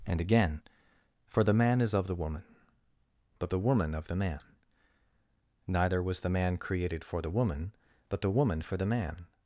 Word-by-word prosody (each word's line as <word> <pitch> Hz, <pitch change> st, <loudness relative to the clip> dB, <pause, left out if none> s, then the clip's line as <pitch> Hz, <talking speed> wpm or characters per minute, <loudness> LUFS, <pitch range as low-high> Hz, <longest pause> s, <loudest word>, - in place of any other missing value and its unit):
And, 85 Hz, -3 st, -1 dB
again, 85 Hz, -4 st, +3 dB, 0.7 s
"For 110 Hz, -, +3 dB
the 105 Hz, -, +4 dB
man 120 Hz, +3 st, +5 dB
is 115 Hz, -3 st, +3 dB
of 95 Hz, -2 st, +2 dB
the 95 Hz, -, -2 dB
woman; 80 Hz, -3 st, -6 dB, 1.0 s
but -, -, -4 dB
the 95 Hz, -, 0 dB
woman 105 Hz, -, +2 dB
of 80 Hz, +1 st, -7 dB
the 85 Hz, -, -5 dB
man; 90 Hz, -6 st, -2 dB, 1.3 s
neither 90 Hz, 0 st, +2 dB
was 90 Hz, 0 st, +1 dB
the 90 Hz, -, -3 dB
man 90 Hz, 0 st, +1 dB
created 90 Hz, -3 st, -3 dB
for 85 Hz, +1 st, -5 dB
the 80 Hz, -, -5 dB
woman; 100 Hz, -3 st, -1 dB, 0.4 s
but -, -, -4 dB
the 100 Hz, -, +1 dB
woman 115 Hz, -, +2 dB
for 95 Hz, +3 st, -5 dB
the 95 Hz, -, -1 dB
man.... 90 Hz, -6 st, -2 dB
90 Hz, 185 wpm, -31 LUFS, 85-105 Hz, 1.3 s, man